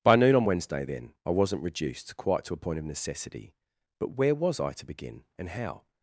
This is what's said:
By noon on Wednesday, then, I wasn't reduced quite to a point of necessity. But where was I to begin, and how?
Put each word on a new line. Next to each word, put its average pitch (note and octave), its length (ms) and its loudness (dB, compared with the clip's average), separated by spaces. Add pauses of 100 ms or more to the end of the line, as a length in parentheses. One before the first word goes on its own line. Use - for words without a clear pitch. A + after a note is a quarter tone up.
By A2+ 120 10
noon B2 180 8
on A#2+ 140 4
Wednesday, F2 400 0
then, B1 280 -8 (120)
I E2+ 60 -2
wasn't F#2+ 300 2
reduced D#2 540 -6
quite - 300 -2
to - 80 -8
a E2 40 -6
point D#2+ 220 -6
of D2+ 60 -8
necessity. C#2+ 680 -10 (460)
But - 120 -4
where C#3 220 2
was D#3+ 280 -2
I C#2+ 100 -2
to - 140 -16
begin, A#1+ 400 -12 (120)
and F2 120 -8
how? G2 340 -10 (200)